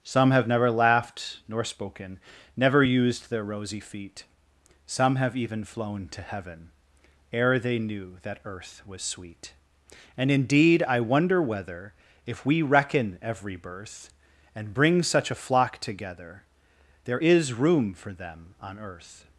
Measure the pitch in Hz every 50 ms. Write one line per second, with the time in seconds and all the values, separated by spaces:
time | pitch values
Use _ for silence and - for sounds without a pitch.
0 | _ - - 131 131 131 135 131 113 113 120 117 123 123 113 113 117 117 117 120
1 | 117 - _ - - - - - _ - 110 113 113 - - - 101 98 - -
2 | 98 95 95 - _ - - - - _ _ 117 127 131 127 143 135 131 127 127
3 | 123 123 120 - - - 120 110 104 101 104 104 104 98 107 104 - - - 104
4 | 98 95 _ - - _ _ _ _ _ _ _ _ _ _ _ _ - - -
5 | 127 131 135 131 135 127 107 131 117 110 110 110 104 - - 117 110 104 104 101
6 | 92 85 - - 92 - - 101 85 90 82 80 82 85 _ _ _ _ _ _
7 | _ _ _ _ _ _ - 117 120 127 127 127 107 123 120 117 110 107 107 101
8 | 95 90 90 90 - 104 98 - _ 107 98 90 85 - - - - 98 95 90
9 | - - - - 90 85 82 _ - - _ _ _ _ _ _ _ _ - -
10 | - _ _ - 131 135 143 135 131 110 143 147 156 170 170 165 - 131 127 120
11 | 117 110 131 147 170 180 185 180 160 117 107 98 90 90 87 85 95 104 _ _
12 | _ _ _ _ _ - 117 - - 131 156 165 156 131 139 143 143 - - 143
13 | 120 101 87 - - 113 113 95 98 104 92 85 85 90 90 95 104 - - -
14 | - - _ _ _ _ _ _ _ _ _ 110 107 107 92 127 143 160 175 175
15 | 160 - - 147 - - 123 - - - 131 127 127 120 - - - - 104 92
16 | 107 92 90 87 87 85 87 98 _ _ _ _ _ _ _ _ _ _ _ _
17 | _ - 123 127 160 165 175 170 156 131 120 110 135 165 175 151 117 101 92 -
18 | - 107 95 85 92 85 80 80 82 87 95 _ - 98 98 104 107 98 90 85
19 | - - - - - _ _